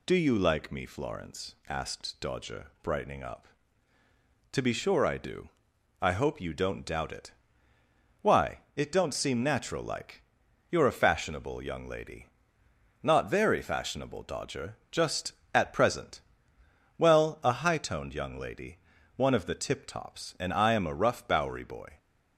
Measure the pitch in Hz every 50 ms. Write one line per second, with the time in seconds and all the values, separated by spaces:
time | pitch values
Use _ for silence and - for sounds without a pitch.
0 | _ - 180 185 165 143 120 101 92 85 78 76 - - 73 67 64 - - -
1 | 69 58 53 50 50 50 - - - - - _ _ - 73 67 64 - - -
2 | - - - _ - 69 62 62 - - 57 50 50 - _ _ _ 85 78 71
3 | 62 69 69 69 65 62 57 - _ - _ _ _ _ _ _ _ _ _ _
4 | _ _ _ _ _ _ _ _ _ _ - 143 127 123 117 - - 190 196 147
5 | 110 80 69 67 - 65 53 50 50 - _ _ _ _ _ _ _ _ _ _
6 | 95 92 90 98 131 151 151 - 92 85 78 71 92 95 82 60 67 - 82 80
7 | 78 76 - - - - _ _ _ _ _ _ _ _ _ _ _ _ _ _
8 | _ _ _ _ - 208 180 104 73 55 - - _ _ _ 139 147 - - 190
9 | 180 151 123 - - 143 127 117 120 147 143 117 - - 80 67 58 57 52 50
10 | - - - - _ _ _ _ _ _ _ _ _ _ - 170 147 117 - -
11 | - 98 82 69 - - 78 69 62 67 64 64 67 69 65 65 64 64 60 58
12 | 58 - - 58 - _ _ _ _ _ _ _ _ _ _ _ _ _ _ _
13 | - 151 160 135 - 98 165 196 220 185 104 69 69 - 82 64 64 - - 76
14 | 65 60 53 52 - - 71 55 52 - - 69 76 98 110 _ _ _ - 165
15 | 165 143 - - - - - _ _ _ - 120 98 - - - 131 101 - 67
16 | - - - - _ _ _ _ _ _ _ _ - _ _ _ _ _ _ -
17 | 156 165 160 156 156 160 147 - - 127 120 123 147 175 165 147 - - 92 76
18 | 69 69 67 73 69 67 64 64 65 62 57 58 65 64 85 _ _ _ _ _
19 | _ _ _ - 127 135 131 107 - - 78 - - - 131 - - - - -
20 | - - _ - - - - _ 92 90 - 95 107 110 113 107 92 78 71 76
21 | 104 117 120 - - - 90 78 71 67 62 62 62 64 60 57 50 50 - _
22 | _ _ _ _ _ _ _